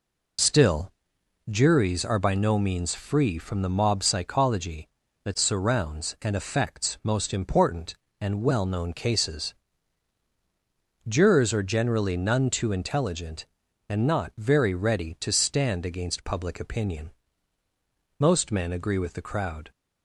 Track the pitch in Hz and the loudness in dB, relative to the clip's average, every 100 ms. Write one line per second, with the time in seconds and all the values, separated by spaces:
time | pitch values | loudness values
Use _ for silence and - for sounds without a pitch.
0 | _ _ _ - - 151 117 78 - _ | _ _ _ -2 2 6 6 4 -6 _
1 | _ _ _ _ - 104 143 160 95 87 | _ _ _ _ -6 4 6 6 4 0
2 | - 110 101 95 107 104 98 90 87 - | 0 2 2 2 2 2 2 0 -4 -8
3 | - 147 127 82 - 101 92 92 104 101 | -2 2 2 -2 -6 -2 0 2 2 2
4 | - 95 87 - 131 104 85 78 - _ | 0 -2 -2 2 2 0 -4 -10 -16 _
5 | _ _ 104 - - 101 98 127 78 78 | _ _ -6 -2 0 0 0 0 -2 -6
6 | - - 113 98 - 139 107 - - - | -10 -6 -2 -2 -2 -2 -2 -4 -8 -4
7 | 110 107 - 101 90 90 92 85 80 - | -2 -2 -2 -4 0 2 2 -2 -10 -16
8 | _ _ 101 101 123 123 92 90 85 - | _ _ -4 -2 0 0 0 -2 -4 -4
9 | 120 110 - - - _ _ _ _ _ | -2 -2 -2 -6 -10 _ _ _ _ _
10 | _ _ _ _ _ _ _ _ _ _ | _ _ _ _ _ _ _ _ _ _
11 | 120 113 208 165 110 110 95 110 120 113 | -4 4 6 6 4 0 0 0 2 2
12 | 98 87 95 127 131 - 117 95 87 147 | 2 0 2 2 0 0 -2 -2 -2 -4
13 | 117 85 82 80 - _ _ _ - 104 | -2 -6 -8 -12 -16 _ _ _ -4 0
14 | 127 160 90 - 107 147 113 90 107 104 | 2 0 -4 -6 2 4 4 2 0 0
15 | 80 82 - - - 143 135 90 87 90 | -4 -6 -2 0 0 0 -2 -2 -4 -6
16 | 87 - - 98 87 - - 117 104 78 | -6 -6 -6 -4 -6 -8 -8 -4 -4 -6
17 | 80 - _ _ _ _ _ _ _ _ | -10 -18 _ _ _ _ _ _ _ _
18 | _ _ 147 180 - 101 87 87 104 95 | _ _ 2 2 0 -2 -2 -4 -2 -2
19 | 87 - - 107 95 78 78 _ _ _ | -2 -8 -8 -6 -6 -8 -16 _ _ _